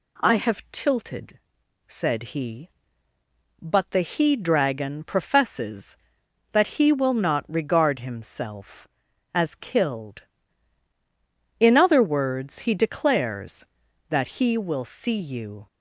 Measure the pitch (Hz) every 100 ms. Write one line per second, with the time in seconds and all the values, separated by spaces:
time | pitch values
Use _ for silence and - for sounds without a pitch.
0 | _ - 185 226 233 214 _ - 285 254
1 | - - 110 - _ _ _ _ _ -
2 | 156 113 117 147 120 113 165 _ _ _
3 | _ _ _ _ _ _ 165 196 - 190
4 | 170 - 302 277 165 156 135 135 139 147
5 | - 190 - 277 254 - 107 101 - -
6 | _ _ _ _ _ 214 208 - 294 277
7 | 262 240 180 147 - 160 147 170 156 131
8 | 123 117 110 - 113 104 98 - - _
9 | _ _ _ 175 165 - - 247 165 117
10 | 107 - _ _ _ _ _ _ _ _
11 | _ _ _ _ _ _ 233 247 359 302
12 | 190 147 135 131 139 - - 196 220 -
13 | 294 233 120 101 92 - - _ _ _
14 | _ 147 127 - 247 226 185 143 120 -
15 | - 220 151 123 107 104 101 _